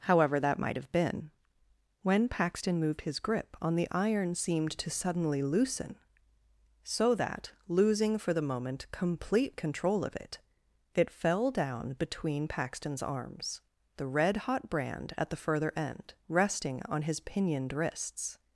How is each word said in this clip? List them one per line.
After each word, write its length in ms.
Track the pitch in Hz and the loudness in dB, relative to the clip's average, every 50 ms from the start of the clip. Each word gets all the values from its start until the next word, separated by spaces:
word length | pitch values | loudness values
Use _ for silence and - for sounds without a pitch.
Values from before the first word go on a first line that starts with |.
However 380 | - - 180 170 156 139 143 143 | 4 6 6 6 6 6 4 2
that 200 | 135 143 143 - | 4 2 2 2
might 180 | - 123 120 | 0 -2 -2
have 140 | 127 135 - | -4 -6 0
been, 380 | - 170 175 139 - - 156 151 _ _ _ _ _ _ _ _ _ _ _ _ _ _ | 2 2 2 2 0 -4 -6 -10 _ _ _ _ _ _ _ _ _ _ _ _ _ _
when 260 | - 190 190 208 233 | 0 2 4 4 4
Paxton 520 | 247 - - 175 175 - - - 185 175 165 | 2 2 0 -2 -2 -2 -4 -2 0 2 2
moved 220 | 160 151 151 - | 2 0 0 -2
his 180 | - 160 139 - | -4 -6 -6 -4
grip 360 | - - 226 202 - _ - - | -2 -2 -2 -2 -2 _ -10 -4
on 140 | - 165 165 | -2 0 2
the 120 | 170 170 - | 2 0 0
iron 420 | - 180 196 220 220 208 190 175 175 | 0 0 0 2 2 0 0 0 -2
seemed 380 | - - - 170 160 156 156 - - | -2 0 0 2 2 2 0 -2 -4
to 100 | - 165 | -6 -6
suddenly 540 | - - - 185 170 175 170 151 147 139 139 | -4 -2 -2 0 0 2 2 2 2 0 0
loosen, 520 | 139 151 202 262 262 - - - - - - _ _ _ _ _ _ _ _ _ _ _ _ _ _ _ _ _ | 2 4 2 2 2 0 -6 -6 -8 -10 -14 _ _ _ _ _ _ _ _ _ _ _ _ _ _ _ _ _
so 300 | - - - 214 240 240 | -8 0 2 4 4 4
that, 380 | 185 135 - - - - - - _ _ | 2 0 -2 -2 -8 -10 -16 -18 _ _
losing 500 | - 170 180 208 220 214 208 220 214 214 | 0 4 6 6 6 4 2 2 0 0
for 160 | 214 - - 170 | 0 0 0 0
the 80 | 165 | 0
moment 460 | 151 139 131 123 123 127 131 139 - - | 0 0 -2 -2 -2 -4 -6 -8 -10 -12
complete 640 | - - 185 175 170 - - - 190 226 277 - - | -6 -2 0 0 0 -2 -2 2 2 2 2 2 -4
control 480 | - - 156 143 - - 180 208 196 - | -4 -4 -4 -4 0 0 0 2 2 -2
of 120 | - - | -4 -6
it, 240 | - - - - - _ _ _ _ _ _ _ _ _ _ _ | -8 -12 -12 -16 -16 _ _ _ _ _ _ _ _ _ _ _
it 160 | 180 170 - | 2 2 2
fell 400 | - - - 165 170 196 240 277 | 0 -2 0 2 2 2 2 0
down 420 | 254 - 151 135 123 113 - 127 135 | 2 0 0 0 -2 -4 -4 -6 -2
between 540 | - 170 - - - - 160 147 147 151 | -2 -2 -4 -2 -4 -2 -2 0 0 -2
Paxton's 560 | 156 - - 131 127 - - - 151 143 135 - | -2 -2 -2 -4 -4 -4 -8 -6 -6 -4 -4 -4
arms, 580 | - 143 127 117 - - - - - - - _ _ _ _ _ _ _ | -4 -4 -4 -6 -8 -10 -8 -8 -8 -8 -10 _ _ _ _ _ _ _
the 100 | - 139 | -6 -6
red 300 | 131 131 151 156 185 202 | 0 2 4 4 4 2
hot 340 | 214 - - 262 - - - | 0 -2 -2 -2 -2 -2 -2
brand 420 | - 156 127 123 - - - - - | -2 -2 -2 -2 -4 -6 -8 -8 -4
at 120 | - - - | -4 -4 -4
the 60 | 160 | -4
further 360 | - - - 156 151 156 156 - | -4 -2 -2 0 0 0 0 -2
end 400 | - 156 131 - - - - - _ _ | -2 -4 -4 -6 -8 -14 -18 -20 _ _
resting 540 | - 160 175 196 202 - - - 139 127 123 - - | 0 2 2 4 2 0 -4 -4 -4 -4 -4 -4 -4
on 140 | - 151 151 | -2 -2 0
his 160 | 160 151 - | -2 -4 -4
pinioned 520 | _ - - 202 196 180 151 135 131 127 | _ -6 -2 0 0 0 0 0 -2 -4
wrists. 680 | 135 143 170 156 - - - - _ - - - - _ _ _ _ | -2 -2 -2 -2 -2 -6 -8 -8 _ -8 -8 -8 -8 _ _ _ _